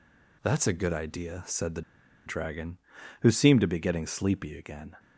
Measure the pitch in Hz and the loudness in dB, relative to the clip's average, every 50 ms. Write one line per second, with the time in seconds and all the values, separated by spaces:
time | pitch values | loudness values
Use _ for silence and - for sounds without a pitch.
0 | _ _ _ _ _ _ _ _ - 98 131 160 - 117 90 82 95 87 82 78 | _ _ _ _ _ _ _ _ -2 -2 0 0 0 -2 -2 0 -2 -2 -2 -4
1 | 80 78 - 87 87 82 85 90 85 - - - 85 82 82 82 80 _ _ _ | -6 -8 -8 -8 -8 -8 -10 -10 -10 -10 -6 -6 -6 -6 -6 -8 -10 _ _ _
2 | _ _ _ _ _ - - 82 80 80 76 82 80 85 90 - _ _ - - | _ _ _ _ _ -8 -6 -6 -6 -6 -6 -8 -8 -10 -10 -14 _ _ -20 -20
3 | - - - - - 120 113 - - 143 143 117 98 85 90 85 85 92 85 82 | -20 -20 -12 4 4 4 6 8 8 8 8 8 6 2 0 -2 -2 -2 -2 -2
4 | 78 76 - - 98 98 98 - - 76 76 82 - - 80 73 76 85 - - | -4 -6 -6 -2 0 0 0 0 -2 -10 -10 -12 -12 -14 -14 -12 -14 -16 -18 -20
5 | _ _ _ | _ _ _